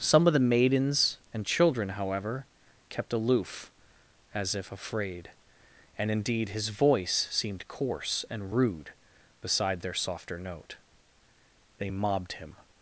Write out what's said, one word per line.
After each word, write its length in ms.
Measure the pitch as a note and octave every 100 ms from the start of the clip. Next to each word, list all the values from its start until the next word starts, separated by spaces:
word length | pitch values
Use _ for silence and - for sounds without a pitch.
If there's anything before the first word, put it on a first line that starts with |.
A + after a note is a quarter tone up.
Some 220 | - D#3
of 80 | E3+
the 60 | D3
maidens 800 | B2 A#2+ B2+ C3 C#3 C#3+ - - _
and 140 | A2+
children, 440 | G2+ - F3 B2 G2
however, 580 | G2 G2 G2 G#2 C3 - _ _ _ _
kept 240 | - -
aloof 540 | A#2 A2+ B2+ F2+ - - _ - _ _ _ _
as 220 | G#2 F#2+
if 160 | G2+ F#2+
afraid, 580 | G2 - A2 G2+ F2 E2+ - _ _ - - _
and 140 | - G#2+
indeed 400 | G#2+ G#2 A2+ A2
his 200 | A2 G#2+
voice 580 | G2+ C#3+ A#2+ F#2 - -
seemed 380 | - G#2+ F#2+ -
coarse 580 | - C3 D#2 - - -
and 280 | A2 G2
rude 380 | A2 B2 E2 D2 - _ _ _ _
beside 380 | - - G2 F#2
their 120 | F#2
softer 460 | F2 - F2 - F2
note. 380 | F#2 E2 - - _ _ _ _ _ _ _ _ _ _
They 120 | G2+
mobbed 440 | G2 G#2 G2 F2+
him. 180 | - D#2+ - - _